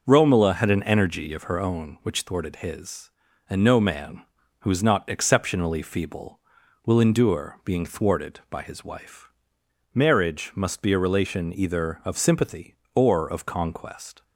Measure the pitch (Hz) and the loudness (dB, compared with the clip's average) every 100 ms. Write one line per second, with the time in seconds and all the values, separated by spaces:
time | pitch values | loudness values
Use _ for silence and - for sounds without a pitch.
0 | - 143 156 123 101 90 104 101 98 107 | 6 6 8 6 6 4 2 2 2 2
1 | 92 82 78 78 - 90 98 87 78 - | 2 -2 -8 -10 -6 -4 -2 -4 -10 -10
2 | - - - 90 78 - 87 76 92 - | -8 -8 -6 -6 -6 -10 -10 -10 -14 -18
3 | - _ _ _ _ 95 107 123 101 73 | -20 _ _ _ _ 2 4 6 2 -2
4 | 73 87 _ _ _ _ 101 90 110 101 | -10 -16 _ _ _ _ -2 2 2 2
5 | - 87 - 123 - 95 85 80 - 90 | -2 -4 2 2 2 -4 -2 -4 -6 -8
6 | 80 - - _ _ _ _ _ - 117 | -8 -10 -16 _ _ _ _ _ 0 4
7 | 113 110 117 80 73 - - 90 85 - | 4 4 2 2 -6 -12 -6 -4 -6 -2
8 | 104 82 73 - _ 69 - 73 82 80 | 0 0 -4 -16 _ -12 -12 -16 -14 -16
9 | - - - _ _ _ _ _ _ 120 | -16 -20 -20 _ _ _ _ _ _ 0
10 | 151 123 85 76 - - 95 - 104 98 | 2 2 0 -4 -12 -6 -6 -2 0 2
11 | 92 98 95 98 85 87 92 85 82 82 | 2 0 -2 -4 -6 -4 -4 -2 -4 -6
12 | - 90 - 165 - 80 - _ _ - | -8 0 0 2 -2 -6 -18 _ _ 2
13 | 127 87 78 85 - 90 82 80 - - | 4 2 0 -6 -6 -6 -6 -6 -16 -16
14 | - - _ | -20 -20 _